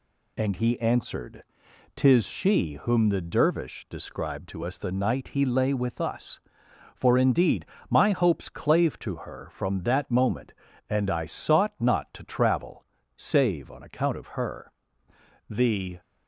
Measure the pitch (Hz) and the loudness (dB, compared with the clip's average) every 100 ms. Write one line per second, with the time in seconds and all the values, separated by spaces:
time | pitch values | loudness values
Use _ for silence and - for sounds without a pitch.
0 | _ _ _ - 107 92 117 120 117 120 | _ _ _ -4 -4 0 0 2 2 0
1 | - 71 85 117 - _ _ - - - | 0 -8 -8 -14 -20 _ _ -20 -18 2
2 | 139 127 110 - 190 202 85 73 - 120 | 6 6 4 -2 0 2 0 -4 0 2
3 | 110 98 85 107 160 120 65 - - 78 | 4 2 0 2 2 0 -8 -12 -12 -10
4 | - - 78 71 85 92 85 - 95 95 | -8 -6 -4 -6 -8 -6 -6 -6 -4 -2
5 | 101 131 - 139 135 123 131 135 123 - | 0 -2 -4 -2 0 0 0 -2 -4 -4
6 | 165 - - - _ _ _ - - _ | -8 -6 -14 -14 _ _ _ -20 -20 _
7 | 127 123 131 123 180 101 - - - 123 | 4 6 4 4 2 2 -4 -20 0 2
8 | 208 202 175 165 - - - 165 165 - | 2 4 2 2 -4 -6 2 4 2 0
9 | 110 82 - 67 85 - 98 98 90 135 | -6 -6 -8 -12 -14 -4 -2 0 0 0
10 | 147 120 127 82 - _ _ - _ 107 | 2 2 2 -2 -8 _ _ -20 _ 0
11 | 98 82 80 - - 156 208 _ 120 92 | 0 -2 -4 -6 2 2 2 _ 0 0
12 | - - - - 117 85 - - _ _ | -2 -16 -12 0 0 0 -4 -16 _ _
13 | _ _ - 147 127 78 65 - - - | _ _ 0 2 2 -2 -8 -16 -16 -4
14 | 143 87 65 - 117 55 - _ _ _ | -4 -4 -8 -6 -6 -8 -16 _ _ _
15 | _ _ _ _ _ 107 123 104 92 87 | _ _ _ _ _ 0 0 0 -4 -10
16 | _ _ | _ _